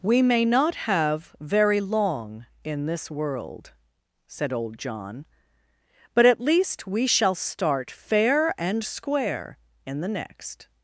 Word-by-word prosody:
"We 235 +6 +4
may 240 -2 +4
not 265 +8 +3
have 155 -5 -1
very 210 +6 +3
long 160 - -3 0.2
in 150 -1 -4
this 165 0 -5
world," 145 -4 -7 0.5
said 145 -3 -5
old 115 -2 -5
John, 110 +2 -9 0.9
"but 240 0 +8
at 245 -2 +7
least 325 - +1
we 215 +6 0
shall 190 -6 +4
start 145 -7 -2
fair 270 +10 +2
and 195 +7 -2
square 280 - -4 0.3
in 140 +2 -6
the 180 - -4
next." 205 -5 -8
190 Hz, 135 wpm, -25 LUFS, 145-230 Hz, 0.9 s, but